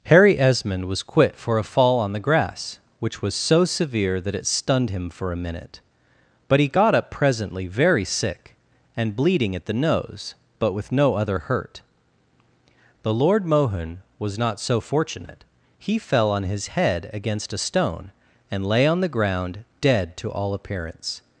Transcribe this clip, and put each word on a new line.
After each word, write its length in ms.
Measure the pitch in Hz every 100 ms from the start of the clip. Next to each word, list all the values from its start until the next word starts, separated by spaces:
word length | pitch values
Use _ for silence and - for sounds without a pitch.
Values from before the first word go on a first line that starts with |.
Harry 320 | - 165 202 147
Esmond 460 | 131 123 107 92
was 180 | 92 95
quit 340 | - 160 123 -
for 200 | - 110
a 60 |
fall 360 | 101 - 127 127
on 140 | 101
the 60 | 101
grass, 600 | 101 156 95 - - - _ _
which 220 | 113 -
was 140 | 101
so 300 | - - 160
severe 540 | 180 - 160 113 95 92
that 160 | 95
it 120 | 95 -
stunned 420 | - - 131 120
him 200 | 98 87
for 220 | - 92
a 100 | 87
minute; 380 | 87 82 - - _ _ _ _ _ _ _
but 120 | 139
he 80 | 143
got 280 | 175 220
up 160 | 135 -
presently 560 | - 143 113 95 92 92
very 360 | 98 165 147
sick, 520 | 95 - 110 87 - _ _ _ _ -
and 180 | 113
bleeding 400 | 104 156 180 107
at 120 | 90 -
the 80 |
nose, 580 | 110 156 104 - 95 - - _ _
but 160 | 110
with 180 | 98 -
no 220 | 127 143
other 260 | 107 104 92
hurt. 420 | - 120 - - _ _ _ _ _ _ _ _ _ _ _ _
The 100 | 110
Lord 320 | 110 151 214
Mohun 540 | 175 151 139 95 82 90 _ _
was 200 | 107 101
not 200 | 117 101
so 220 | - 117
fortunate; 640 | - 143 156 104 - - _ _ _ _
he 220 | - 220
fell 320 | - 127 107
on 120 | 101
his 240 | 92 101 -
head 400 | - 160 87 82
against 400 | 107 110 104 -
a 60 | 101
stone, 520 | - 185 143 82 90 _ _ _ _
and 180 | 98 95
lay 200 | 113 143
on 140 | 170
the 60 | 185
ground, 520 | 123 104 92 90 98 - _
dead 360 | 139 117 85 -
to 140 | 107
all 240 | - 101
appearance. 680 | 98 - 98 82 - - - _ _